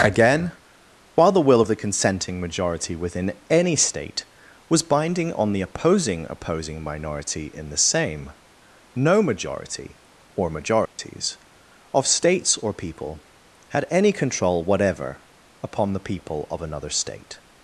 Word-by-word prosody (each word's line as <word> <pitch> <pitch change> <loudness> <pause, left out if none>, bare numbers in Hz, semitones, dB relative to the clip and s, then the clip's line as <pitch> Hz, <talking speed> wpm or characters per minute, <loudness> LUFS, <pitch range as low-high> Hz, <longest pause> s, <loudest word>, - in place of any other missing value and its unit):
Again, 125 - +5 0.6
while 165 +5 +7
the 185 -7 +3
will 125 -4 +8
of 110 - +5
the 110 - +1
consenting 95 -3 -1
majority 85 -1 -4
within 90 +3 -5
any 170 0 +4
State - - +1 0.5
was 165 -2 +5
binding 165 +2 0
on 105 -1 0
the 100 - -1
opposing 95 - +1
opposing 80 -1 -7
minority 75 0 -7
in 75 +1 -14
the 75 - -12
same, 70 -3 +2 0.6
no 170 - +5
majority, - - -5 0.4
or - - -1
majorities, - - -2 0.6
of - - +3
States 175 +2 +5
or 105 -2 -4
people 80 -4 -12 0.4
had - - -1
any 195 +4 +4
control 95 - 0
whatever 100 -2 -1 0.3
upon 100 -2 -3
the 95 -1 -6
people 80 -6 -7
of 80 +2 -7
another 75 -3 -9
State. - - -4
95 Hz, 135 wpm, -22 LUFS, -, 0.6 s, will